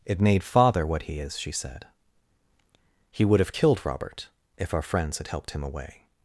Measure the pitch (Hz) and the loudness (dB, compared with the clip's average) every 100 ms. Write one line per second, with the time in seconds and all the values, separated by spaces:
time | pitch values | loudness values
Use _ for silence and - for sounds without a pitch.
0 | - 95 104 98 - 123 123 92 78 80 | -4 2 4 4 4 4 4 4 -2 -4
1 | - 76 71 - 73 - 67 65 - _ | -4 -8 -8 -10 -8 -8 -10 -14 -20 _
2 | _ _ _ _ _ _ _ _ _ _ | _ _ _ _ _ _ _ _ _ _
3 | _ - 104 101 90 - 160 120 - 64 | _ 0 4 4 2 2 2 4 -2 -6
4 | - - - _ _ _ 90 82 - 92 | -10 -12 -20 _ _ _ -4 -4 -2 -2
5 | 78 - 80 78 - 76 71 69 65 - | -2 -6 -8 -8 -8 -8 -8 -8 -12 -18
6 | _ _ | _ _